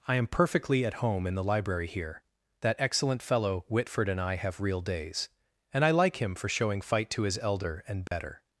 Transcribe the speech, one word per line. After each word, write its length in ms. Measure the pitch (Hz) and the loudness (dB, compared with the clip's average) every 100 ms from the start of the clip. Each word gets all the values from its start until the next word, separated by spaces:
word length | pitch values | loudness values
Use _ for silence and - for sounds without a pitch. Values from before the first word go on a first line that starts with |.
| - | 0
I 80 | |
am 120 | 127 117 | 0 2
perfectly 560 | - 175 - - 131 | 2 2 2 2 0
at 120 | 117 | 0
home 320 | - 120 98 90 | 0 0 0 0
in 80 | |
the 80 | 92 | 0
library 440 | 95 107 101 87 85 | 0 0 0 -2 -2
here. 360 | 95 80 - _ _ _ _ | -6 -6 -10 _ _ _ _
That 140 | 113 113 | -2 0
excellent 420 | 135 - 139 127 | 0 0 0 -2
fellow 440 | - 123 101 92 - | 2 2 2 -2 0
Whitford 420 | 113 123 - 98 | 0 0 0 0
and 100 | 92 | 0
I 160 | 92 | 0
have 260 | 92 98 90 | -2 -4 -2
real 200 | 101 92 | -2 0
days: 480 | 90 87 78 - - _ _ _ _ | -2 -4 -4 -6 -8 _ _ _ _
and 140 | 139 | 2
I 60 | 156 | 4
like 300 | 165 185 - | 6 4 2
him 120 | 107 | -2
for 160 | 92 104 | -2 -4
showing 320 | - 110 101 | 0 0 0
fight 300 | - 110 110 | 0 0 2
to 120 | - | 0
his 140 | 104 98 | 0 0
elder 460 | 110 101 90 78 - | 0 0 -2 -6 -6
and 160 | 98 | -6
better." 380 | 90 87 78 - _ _ | -4 -6 -6 -12 _ _